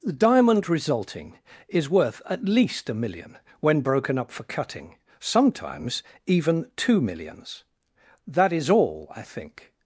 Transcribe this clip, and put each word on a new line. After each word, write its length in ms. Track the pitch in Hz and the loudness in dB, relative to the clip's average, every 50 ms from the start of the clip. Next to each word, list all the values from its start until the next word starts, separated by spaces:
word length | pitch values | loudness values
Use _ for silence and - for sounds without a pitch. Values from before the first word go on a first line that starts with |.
| - | -6
The 100 | 233 147 | -6 0
diamond 540 | - 214 226 254 254 247 233 226 208 - | 2 4 6 6 6 6 6 4 2 2
resulting 680 | 170 170 156 - 156 135 113 95 - - 85 76 - - _ _ _ - - - | 0 -2 -2 0 0 -2 -2 -2 -8 -12 -14 -14 -14 -18 _ _ _ -20 -20 -16
is 200 | _ - 175 147 | _ -2 -2 0
worth 360 | 135 175 190 151 - - - - | 2 2 2 2 2 -2 -10 -8
at 160 | - 190 - - | -8 -6 -4 -2
least 460 | 185 208 254 240 - - - - - | 2 4 4 2 2 0 -8 -6 -6
a 60 | 110 | -4
million 420 | 110 120 107 85 82 82 - - - _ _ _ _ | -4 -4 -4 -6 -10 -14 -16 -20 -20 _ _ _ _
when 220 | - 151 156 147 | 2 2 2 2
broken 360 | 127 131 135 139 131 - 135 | 2 0 0 0 0 0 -2
up 140 | 131 120 - | -4 -4 -6
for 100 | - - | -12 -16
cutting, 560 | 131 - - 156 139 - - - 71 87 - _ _ _ _ _ | -14 -8 -6 -8 -6 -8 -10 -16 -16 -18 -20 _ _ _ _ _
sometimes 800 | - - - 220 277 254 - - - 71 139 - 85 123 - - _ - - - _ | -10 0 2 4 4 4 2 0 -10 -12 -10 -8 -8 -8 -8 -8 _ -16 -20 -12 _
even 460 | - 185 175 147 156 165 165 - - _ | 0 0 2 2 2 0 0 -2 -6 _
two 240 | - - - 233 196 | -4 0 2 2 2
millions. 640 | 135 98 87 80 82 76 - - - - - - _ _ _ _ _ _ _ _ _ _ _ _ _ | 2 -2 -4 -8 -12 -14 -14 -16 -18 -18 -18 -18 _ _ _ _ _ _ _ _ _ _ _ _ _
That 260 | - 131 175 190 185 | -4 0 2 2 2
is 160 | 170 165 139 | 2 -2 2
all, 440 | 135 196 226 156 95 78 78 76 - - | 4 4 4 4 2 -2 -10 -14 -14 -16
I 60 | - | -16
think." 500 | - - - - 80 76 _ - - _ _ _ _ | -16 -14 -14 -14 -14 -14 _ -20 -20 _ _ _ _